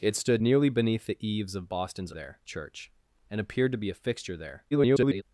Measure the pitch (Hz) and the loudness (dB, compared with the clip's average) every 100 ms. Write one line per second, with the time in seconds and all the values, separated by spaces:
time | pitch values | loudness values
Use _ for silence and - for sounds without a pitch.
0 | 107 104 - 117 117 139 143 120 113 110 | 0 0 2 4 4 4 4 2 2 0
1 | - 101 110 107 98 98 90 92 92 - | -4 -6 -4 -4 -4 -8 -6 -4 -4 -6
2 | 90 80 69 - - - 76 - - _ | -10 -10 -14 -16 -12 -12 -12 -16 -20 _
3 | _ _ _ 107 104 - 131 120 101 90 | _ _ _ -6 -4 0 0 0 -4 -4
4 | 123 117 - 85 76 69 _ 147 127 135 | -6 -6 -8 -10 -12 -14 _ 4 6 6
5 | 135 190 - | 4 2 -4